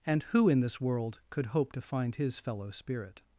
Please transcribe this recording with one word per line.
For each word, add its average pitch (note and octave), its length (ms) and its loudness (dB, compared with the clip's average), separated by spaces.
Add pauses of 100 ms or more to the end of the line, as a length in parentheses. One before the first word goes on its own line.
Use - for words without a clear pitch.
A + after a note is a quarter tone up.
And D#3 260 2
who A#3 180 6
in C3+ 120 6
this B2 200 -4
world A#2+ 380 -2 (100)
could C3+ 180 -4
hope C#3 260 0
to B2+ 100 -8
find B2+ 340 -2
his C#3 240 -2
fellow G2+ 300 -6
spirit? G#2+ 520 -10 (160)